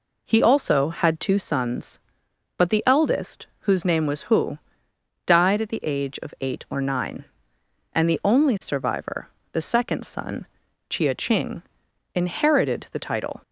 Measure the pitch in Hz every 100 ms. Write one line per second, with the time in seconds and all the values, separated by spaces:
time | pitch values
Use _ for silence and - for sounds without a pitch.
0 | _ _ _ 220 220 285 - 143 151 -
1 | 165 165 - 196 - 135 123 123 - -
2 | _ _ _ _ _ - 180 214 247 277
3 | 320 - 185 - - _ - 190 180 160
4 | 151 147 - 208 - 151 _ _ _ _
5 | _ _ - 170 180 208 220 220 156 143
6 | 139 - 151 - 135 131 - 143 135 135
7 | 80 - - _ _ _ _ _ _ -
8 | 165 170 196 247 302 202 - 139 127 71
9 | - - - _ _ 160 - 240 240 -
10 | - - - 101 - _ _ _ _ -
11 | 147 131 - 208 - - _ _ _ _
12 | _ 180 175 - 302 285 139 120 - -
13 | - 117 - - _